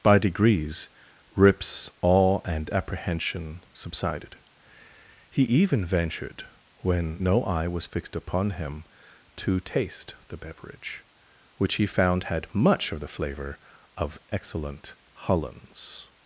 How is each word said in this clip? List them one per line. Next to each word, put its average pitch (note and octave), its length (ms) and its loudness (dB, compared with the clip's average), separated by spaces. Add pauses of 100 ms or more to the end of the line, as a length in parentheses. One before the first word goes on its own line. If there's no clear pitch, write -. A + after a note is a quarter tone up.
By G#2 140 10
degrees F#2 720 2 (460)
Rip's - 560 4 (100)
awe F#2 420 4
and D#2 280 -4
apprehension E2+ 1000 -4
subsided. - 680 -6 (920)
He C3+ 140 2
even B2+ 420 2
ventured, E2+ 580 -2 (360)
when F2 440 0
no F#2 220 4
eye E2+ 240 -2
was F2 180 -4
fixed - 300 -8
upon G2 360 -2
him, D2+ 340 -8 (520)
to F#2 220 0
taste - 580 -4 (140)
the E2+ 80 -12
beverage, - 680 -14 (520)
which - 180 0
he G#2 120 2
found F#2 380 2
had E2 280 -4
much C#3 400 2
of D2+ 80 -8
the D#2 100 -10
flavor C#2+ 480 -6 (380)
of D#2 320 -6
excellent D2 680 -6 (300)
Hollands. - 880 -4 (140)